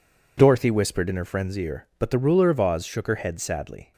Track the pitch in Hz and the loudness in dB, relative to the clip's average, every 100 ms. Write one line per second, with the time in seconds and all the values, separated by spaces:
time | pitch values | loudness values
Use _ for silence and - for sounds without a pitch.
0 | _ _ _ - 135 127 120 107 101 - | _ _ _ 6 6 6 2 0 -2 -2
1 | 90 92 87 98 95 101 82 67 _ _ | -4 -4 -4 -6 -4 -6 -6 -8 _ _
2 | 113 123 135 180 180 139 95 82 - 117 | -2 0 2 4 2 2 0 0 -4 -8
3 | 107 107 90 85 - 80 71 50 - | -4 -4 -4 -8 -6 -6 -8 -14 -20